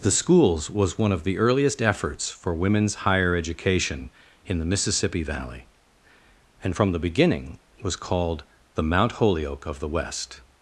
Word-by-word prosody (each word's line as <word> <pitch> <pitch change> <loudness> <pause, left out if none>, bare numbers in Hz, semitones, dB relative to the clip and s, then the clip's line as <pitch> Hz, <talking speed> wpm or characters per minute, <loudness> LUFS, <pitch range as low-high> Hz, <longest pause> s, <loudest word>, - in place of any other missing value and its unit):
The - - +2
schools 85 - +5
was 100 -6 -1
one 110 -2 +2
of 90 -5 -2
the 95 +1 -2
earliest 125 +6 +3
efforts 110 -4 -1
for 85 - -5
women's 105 +4 +1
higher 95 -2 +3
education 85 +1 -1 0.3
in - - -3
the 80 - -4
Mississippi 95 -1 +1
Valley, 65 -5 -8 1.0
and 90 - -3
from 100 -1 +2
the 85 - -3
beginning 80 -6 +1 0.2
was - - -3
called 85 -4 -3 0.3
"The - - -1
Mount 90 +9 +2
Holyoke 80 - -1
of - - -8
the 80 - -6
West." 80 0 -5
90 Hz, 160 wpm, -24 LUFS, 80-105 Hz, 1.0 s, schools